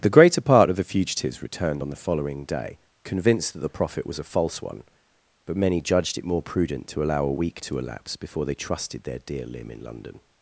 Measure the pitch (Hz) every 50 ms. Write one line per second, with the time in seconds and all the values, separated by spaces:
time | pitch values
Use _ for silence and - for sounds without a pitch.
0 | - 104 98 147 165 175 - 156 - - 135 117 98 90 90 95 90 - - 98
1 | 90 - - - - 67 60 - 65 60 - - 90 80 73 71 69 71 71 -
2 | - 95 87 76 71 71 69 69 71 - 82 65 55 - - _ _ _ _ _
3 | _ - 95 92 87 117 117 101 80 - - 80 69 78 - - 85 80 - -
4 | - - - 76 76 - - 90 85 - - - - - - 52 - _ _ _
5 | _ _ _ _ _ _ _ _ _ - 82 98 95 95 90 85 73 - 95 90
6 | 87 - - - - 87 87 82 - - - 95 87 71 73 62 - - - 80
7 | 76 78 76 71 71 71 69 71 85 85 - - - - 71 65 64 60 57 -
8 | _ - - - - - - 78 73 67 69 - - - 87 - - - - 58
9 | - - 62 62 _ - 73 67 60 60 60 60 57 55 57 55 57 57 57 55
10 | 50 - - - _ _ _ _